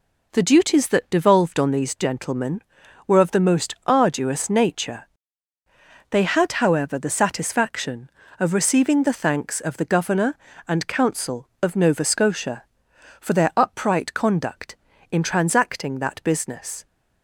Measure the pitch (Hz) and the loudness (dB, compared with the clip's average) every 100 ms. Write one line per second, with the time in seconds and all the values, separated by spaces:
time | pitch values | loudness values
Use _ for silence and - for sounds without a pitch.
0 | _ _ _ - 185 294 - 311 - - | _ _ _ -2 4 4 6 0 2 -2
1 | - 180 202 190 175 - 139 139 135 - | 0 2 4 4 4 0 0 0 -4 -4
2 | 139 127 - 127 123 180 _ _ - - | -4 -4 -6 -4 -4 -6 _ _ -20 -18
3 | - 190 185 196 185 170 - - - 262 | 2 4 4 2 2 2 -2 -8 0 2
4 | 226 143 131 135 - 208 220 - - 117 | 2 0 -4 -4 -2 0 0 -2 -10 -12
5 | - _ _ _ _ _ _ _ _ - | -18 _ _ _ _ _ _ _ _ -20
6 | _ 208 185 320 349 - 220 160 143 139 | _ 0 2 2 0 0 2 2 0 -6
7 | - - - - 160 - 220 - - 120 | -6 0 0 0 -4 -2 -2 -4 -10 -10
8 | 127 _ - - 175 190 - 262 269 294 | -16 _ -20 -4 -2 0 0 2 2 2
9 | 277 247 160 147 147 - 160 - 156 180 | 0 0 -2 -2 -4 -8 -8 -6 0 0
10 | 175 190 233 - - - - 170 - - | 0 -2 -2 -4 -18 -20 -4 -4 -4 -2
11 | 247 - - 123 _ _ 185 196 170 147 | -2 -2 -8 -10 _ _ -4 2 2 2
12 | 151 - 214 185 - 117 _ _ _ _ | -2 0 0 0 -8 -10 _ _ _ _
13 | - - - 185 165 - - - 226 180 | -20 -14 -2 0 2 2 0 0 -2 -2
14 | - - 220 185 127 - - - _ _ | -4 -4 -2 0 -4 -10 -20 -20 _ _
15 | _ 170 165 185 170 240 233 - 143 131 | _ -4 -2 -2 2 0 0 -6 -8 -6
16 | 135 - - 156 - 120 - - - _ | -8 -4 -4 -4 -4 -12 -14 -16 -18 _
17 | _ _ | _ _